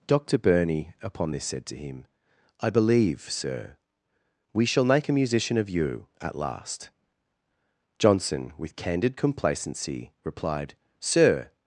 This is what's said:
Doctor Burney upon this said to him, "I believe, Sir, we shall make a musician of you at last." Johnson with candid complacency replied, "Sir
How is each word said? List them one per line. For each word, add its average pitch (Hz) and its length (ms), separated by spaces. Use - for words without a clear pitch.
Doctor 143 300
Burney 85 640
upon 82 320
this 69 140
said 64 220
to 62 100
him, 67 300
"I 113 80
believe, 110 640
Sir, 64 460
we 117 120
shall 127 200
make 135 240
a 147 40
musician 120 440
of 104 120
you 73 380
at - 160
last." 67 520
Johnson 78 580
with - 200
candid 92 400
complacency 73 960
replied, 76 520
"Sir 95 500